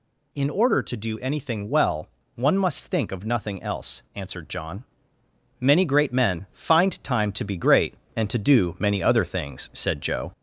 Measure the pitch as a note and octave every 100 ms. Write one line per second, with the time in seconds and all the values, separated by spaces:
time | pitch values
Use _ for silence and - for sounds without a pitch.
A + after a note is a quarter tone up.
0 | _ _ _ C#3+ C#3 E3+ B3 E3+ - A#2
1 | A2+ A2 C3 D3 - A2 G#2 D3 G#2+ D#2
2 | - _ _ - C3 F#3+ F#3+ - - F3
3 | A2 F#2 G#2+ A#2 - G2 G#2 E2 - -
4 | _ G2+ F#2+ F2+ D2+ F2+ D#2+ F#2 - _
5 | _ _ _ _ _ _ B2+ D#3 E3 C#3+
6 | D3+ B2 A2 F2 F#2+ - - D#3+ F#3+ -
7 | - A#2+ G#2 - G2+ F#2 C3+ C3 E2 -
8 | _ - A2 A#2 G2+ C3 F2 E2+ G#2 G2+
9 | F#2 A#2+ F2 F2+ C#2+ C#2 - - G2 D2+
10 | D2+ C2 C#2+ -